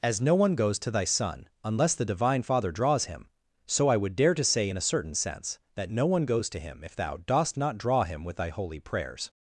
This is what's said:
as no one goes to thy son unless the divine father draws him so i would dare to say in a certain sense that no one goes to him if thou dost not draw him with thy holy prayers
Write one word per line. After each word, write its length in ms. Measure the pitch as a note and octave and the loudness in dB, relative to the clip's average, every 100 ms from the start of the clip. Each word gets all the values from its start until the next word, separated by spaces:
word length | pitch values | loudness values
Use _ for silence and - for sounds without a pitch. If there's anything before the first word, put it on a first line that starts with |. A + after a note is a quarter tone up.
as 160 | A#2+ G#2 | 0 2
no 140 | C3+ | 4
one 220 | F#3 G3+ | 6 4
goes 240 | E3 G#2+ G2+ | 4 2 2
to 100 | - | 0
thy 140 | G#2+ | 0
son 440 | F#2+ - G2+ C2+ - _ | 0 0 -2 -4 -14 _
unless 300 | G#2+ A2 E3 | -4 2 2
the 160 | - G#2+ | 2 -2
divine 320 | F2+ B2 C3+ | 2 2 2
father 320 | - B2+ G2+ | 0 0 0
draws 340 | D#2+ C3 C#3 | 0 0 2
him 240 | - D2 - _ _ _ | -2 -8 -14 _ _ _
so 240 | - - C#3+ | -6 2 4
i 80 | A2+ | 4
would 180 | G2 | 2
dare 180 | F#2 D3+ | 4 4
to 120 | D#3+ | 4
say 240 | C3 A#2+ G2+ | 0 0 0
in 100 | F#2 | -2
a 140 | - | 0
certain 240 | D#3 D#2+ | -2 -2
sense 420 | D2 F#2 - - - _ | -4 -6 -6 -12 -12 _
that 160 | - F#2 | -8 -4
no 160 | A2 | 0
one 220 | D#3 F#3 C#3 | 2 2 2
goes 240 | A#2 G#2 | 0 0
to 80 | F2+ | -8
him 240 | D2+ C2 | -10 -12
if 120 | D#2+ | -12
thou 220 | - D#2+ D2 | -6 -6 -6
dost 320 | E2+ C3+ D#3+ - | 0 0 2 -2
not 220 | C#3+ G#2+ | -4 -2
draw 240 | A#2 B2+ | 0 2
him 200 | F2+ D2+ | 2 -4
with 140 | E2+ E2+ | -8 -4
thy 120 | E2+ | -6
holy 300 | D#2+ F2+ D#2 | -4 -8 -8
prayers 520 | - G2+ C2 A#1+ - _ _ | -6 -4 -4 -8 -12 _ _